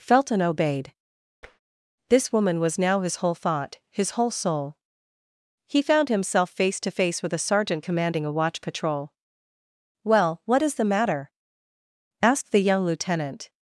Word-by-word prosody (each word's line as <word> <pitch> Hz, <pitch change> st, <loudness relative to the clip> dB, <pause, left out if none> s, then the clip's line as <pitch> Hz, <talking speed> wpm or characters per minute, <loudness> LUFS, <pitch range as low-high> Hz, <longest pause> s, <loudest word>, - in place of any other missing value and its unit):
Felton 245 Hz, -4 st, +4 dB
obeyed; 155 Hz, -6 st, -1 dB, 1.1 s
this 250 Hz, 0 st, +4 dB
woman 185 Hz, -6 st, +2 dB
was 165 Hz, 0 st, 0 dB
now 190 Hz, +1 st, +2 dB
his 175 Hz, -3 st, -2 dB
whole 175 Hz, -2 st, -1 dB
thought, 160 Hz, -5 st, -4 dB
his 200 Hz, -2 st, -1 dB
whole 235 Hz, 0 st, 0 dB
soul. 155 Hz, -9 st, -3 dB, 0.9 s
He 285 Hz, -1 st, +2 dB
found 305 Hz, -2 st, +3 dB
himself 190 Hz, -4 st, +1 dB
face 190 Hz, 0 st, -1 dB
to 195 Hz, -, -3 dB
face 180 Hz, -2 st, -1 dB
with 175 Hz, -, -5 dB
a 170 Hz, -3 st, -2 dB
sergeant 200 Hz, -6 st, 0 dB
commanding 170 Hz, -2 st, -2 dB
a 150 Hz, -, -4 dB
watch 160 Hz, +2 st, -2 dB
patrol. 150 Hz, -3 st, -4 dB, 0.9 s
"Well, 175 Hz, -7 st, +3 dB
what 250 Hz, +4 st, +3 dB
is 300 Hz, -2 st, 0 dB
the 230 Hz, -6 st, 0 dB
matter?" 200 Hz, -9 st, 0 dB, 0.9 s
asked 240 Hz, +4 st, +3 dB
the 210 Hz, -, +6 dB
young 190 Hz, -1 st, +2 dB
lieutenant. 165 Hz, -4 st, -3 dB
180 Hz, 150 wpm, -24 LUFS, 165-215 Hz, 1.1 s, the